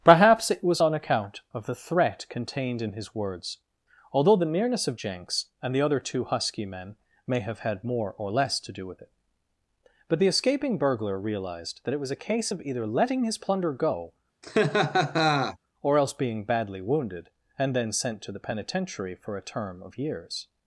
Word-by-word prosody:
Perhaps 220 +7 +10
it - - -1
was 175 -2 +3
on 160 -2 +5
account 105 -9 -1
of - - -8
the - - -4
threat - - +1
contained 120 0 -4
in 110 -3 -4
his 110 -2 -10
words; 95 -5 -5 0.6
although 170 +11 +7
the 170 - +2
nearness 210 +8 +1
of 135 -6 -2
Jenks, 95 -5 -3 0.2
and 125 0 -2
the 135 - +4
other 145 -2 +3
two 125 0 -3
husky 110 -2 -2
men, 95 +2 -12 0.3
may 125 -1 +1
have 115 -3 -7
had 105 -5 -3
more 115 -5 -2
or 100 -2 -5
less 135 +3 +2
to - - -12
do 95 - -10
with 90 -2 -13
it; - - -21 1.0
but 165 - +1
the 195 - +6
escaping 255 - +3
burglar 110 - 0
realized 90 -5 -6
that - - -1
it 145 - -3
was 135 0 -5
a 140 - -6
case 220 0 0
of 205 - -5
either 125 -6 -4
letting 245 - +2
his 220 -2 0
plunder 190 -5 0
go, 85 - -2 1.7
or 145 0 +4
else 140 -2 +3
being 110 -7 -3
badly 110 -5 -1
wounded, 105 - -2 0.3
and 135 -1 +1
then 115 -3 0
sent 110 -1 -1
to - - -10
the 100 - -11
penitentiary 105 - -5
for 100 +3 -9
a 95 - -7
term 95 -3 -8
of - - -18
years. - - -6
125 Hz, 190 wpm, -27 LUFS, 100-160 Hz, 1.7 s, Perhaps